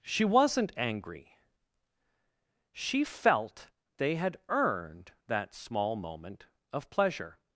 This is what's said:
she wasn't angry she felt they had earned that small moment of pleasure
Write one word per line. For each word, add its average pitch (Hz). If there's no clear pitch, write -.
she -
wasn't 240
angry 98
she -
felt -
they 147
had 175
earned 92
that 104
small 107
moment 85
of 143
pleasure 180